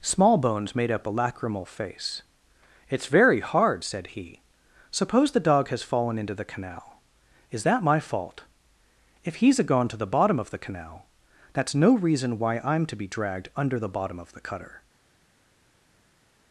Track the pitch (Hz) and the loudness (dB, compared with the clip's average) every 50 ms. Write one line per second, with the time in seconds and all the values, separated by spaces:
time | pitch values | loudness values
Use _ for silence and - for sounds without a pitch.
0 | - - - - 190 220 233 165 127 120 107 104 104 98 - 123 120 117 113 101 | -4 -2 4 6 6 6 6 6 4 2 0 0 -4 -4 -2 -2 0 0 -2 -2
1 | - 107 101 117 120 123 - - - 117 104 98 90 - - - 107 90 - - | -2 -4 -2 -2 -2 -2 -4 -4 -6 -4 -4 -6 -8 -10 -8 -10 -10 -10 -8 -10
2 | - - - - - _ _ _ _ _ _ _ _ _ _ _ _ _ 139 127 | -10 -10 -10 -10 -16 _ _ _ _ _ _ _ _ _ _ _ _ _ -6 -6
3 | - - 139 180 240 262 160 110 - - - 165 220 208 123 87 - - - 98 | -2 2 4 6 6 6 4 2 -2 -2 0 2 2 2 0 -4 -8 -8 -10 -10
4 | 90 - - 107 90 82 - _ _ _ _ _ _ _ _ - - _ - - | -10 -10 -12 -12 -14 -14 -18 _ _ _ _ _ _ _ _ -20 -20 _ -4 -4
5 | 190 - 214 240 294 285 - 240 156 165 147 143 131 - 131 113 - - 135 120 | -2 2 4 4 4 4 2 2 4 4 4 4 2 0 -4 -8 -4 -2 -2 0
6 | 120 120 113 110 107 101 101 98 104 - - - 95 92 85 - - - - _ | 0 0 -2 -4 -4 -6 -6 -8 -8 -10 -10 -12 -12 -10 -12 -14 -16 -20 -20 _
7 | _ _ _ _ _ _ _ _ _ _ - 113 107 156 226 254 185 147 151 156 | _ _ _ _ _ _ _ _ _ _ -10 -2 0 0 0 2 2 2 2 2
8 | - - - 101 87 90 - - - _ _ _ _ _ _ _ _ _ _ _ | 0 -2 -6 -6 -6 -8 -14 -20 -20 _ _ _ _ _ _ _ _ _ _ _
9 | _ _ _ _ _ 170 - - 226 269 262 247 175 131 139 123 123 117 - 104 | _ _ _ _ _ -10 -2 4 4 4 4 4 2 2 2 2 2 0 -2 -6
10 | 107 95 110 143 185 208 185 123 98 - - 101 - - 98 87 82 78 82 87 | -4 0 2 4 4 4 2 0 -2 -6 -8 -10 -10 -10 -10 -10 -12 -14 -18 -20
11 | - _ _ _ _ _ _ _ - _ _ 139 131 - - 143 156 214 262 226 | -20 _ _ _ _ _ _ _ -20 _ _ -4 -4 0 2 4 6 6 6 6
12 | 175 165 156 127 127 123 117 104 113 113 113 117 - 135 156 165 165 156 - 104 | 4 2 0 0 0 -4 -2 -2 -2 -2 -2 -2 -2 -2 0 0 -2 -4 -4 -8
13 | 104 92 - 113 107 101 92 92 90 - _ - 143 135 127 120 110 98 95 101 | -8 -8 -6 -4 -4 -4 -4 -6 -10 -8 _ -4 -2 -2 -2 -2 -4 -4 -4 -4
14 | 95 92 90 90 87 - - - _ - - 92 - - - - _ _ _ _ | -4 -4 -8 -10 -14 -16 -20 -16 _ -10 -10 -10 -10 -16 -20 -20 _ _ _ _
15 | _ _ _ _ _ _ _ _ _ _ _ _ _ _ _ _ _ _ _ _ | _ _ _ _ _ _ _ _ _ _ _ _ _ _ _ _ _ _ _ _
16 | _ _ _ _ _ _ _ _ _ _ | _ _ _ _ _ _ _ _ _ _